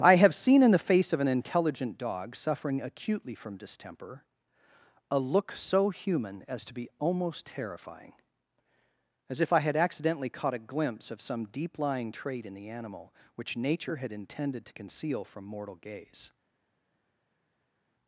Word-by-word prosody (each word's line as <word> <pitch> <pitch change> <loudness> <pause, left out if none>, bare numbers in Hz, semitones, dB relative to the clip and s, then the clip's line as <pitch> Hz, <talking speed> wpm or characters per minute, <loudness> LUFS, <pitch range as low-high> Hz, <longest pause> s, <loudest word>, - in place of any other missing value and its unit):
I 185 +1 +12
have 190 -1 +9
seen 265 - +8
in 240 - +10
the 180 - +7
face 185 0 +4
of 165 - +3
an 140 - +2
intelligent 130 0 0
dog, 95 +7 -6
suffering 145 -3 -2
acutely 205 - -5
from 105 -2 -11
distemper, - - -15 0.9
a 140 - +4
look 150 +10 +1
so 195 +2 +2
human 120 - -3
as 125 -4 -7
to - - -13
be 120 -1 -9
almost 175 0 -1
terrifying; - - -10 1.2
as 130 - -6
if 165 0 +2
I 165 - +8
had 150 0 0
accidentally 160 -4 +1
caught 125 - -3
a 110 -2 -11
glimpse 130 -5 -3
of 115 -1 -10
some 115 -1 -5
deep 145 +11 -7
lying 135 -6 -2
trait 120 -1 -7
in 95 - -12
the 100 +1 -13
animal 110 -3 -11 0.2
which - - -6
nature 150 +6 -2
had 130 -3 -7
intended 120 +4 -6
to - - -18
conceal 130 +8 -5
from 100 -2 -16
mortal 105 -1 -10
gaze. 105 +4 -13
135 Hz, 160 wpm, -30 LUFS, 115-165 Hz, 1.2 s, I